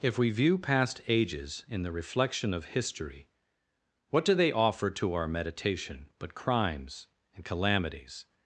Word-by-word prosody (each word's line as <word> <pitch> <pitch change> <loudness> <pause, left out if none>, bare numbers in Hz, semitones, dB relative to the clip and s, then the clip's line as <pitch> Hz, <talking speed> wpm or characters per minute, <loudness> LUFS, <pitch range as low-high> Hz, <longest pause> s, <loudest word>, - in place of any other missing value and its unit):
If 125 -6 0
we 120 -2 +3
view 150 - +4
past 135 -7 +1
ages 80 -11 0
in 95 -6 -4
the 90 - -5
reflection 100 +5 -1
of 80 -3 -9
history, 70 -3 -5 0.8
what 155 +2 +2
do 200 - +7
they 175 -4 +5
offer 110 -2 +2
to 100 -1 -2
our 85 -2 -1
meditation 85 -2 -4
but - - -11
crimes 85 - -2 0.3
and - - -17
calamities 90 -2 -1
100 Hz, 150 wpm, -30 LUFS, 85-125 Hz, 0.8 s, do